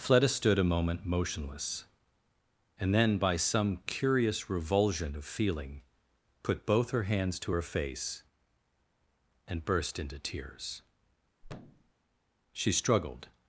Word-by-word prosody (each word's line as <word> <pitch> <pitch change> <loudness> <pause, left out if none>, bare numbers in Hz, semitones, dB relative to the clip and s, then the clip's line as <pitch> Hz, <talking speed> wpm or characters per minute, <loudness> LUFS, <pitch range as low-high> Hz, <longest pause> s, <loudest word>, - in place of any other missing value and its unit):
Fleda 130 +1 +6
stood 110 -3 +4
a 95 - +5
moment 85 0 0
motionless, 80 -5 -3 0.9
and 95 +1 +1
then 110 -2 +5
by 95 -2 +3
some 95 +2 +1
curious 115 -5 +1
revulsion 90 -3 +1
of 75 - -9
feeling 75 -8 -3 0.6
put - - -2
both 120 +3 +3
her 125 -3 0
hands 95 -3 0
to - - -5
her 85 -2 0
face 70 -5 -4 1.3
and 85 -3 -6
burst - - 0
into 70 -1 -8
tears. - - -7 1.7
She - - +1
struggled 65 0 +1
95 Hz, 115 wpm, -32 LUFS, 80-105 Hz, 1.7 s, Fleda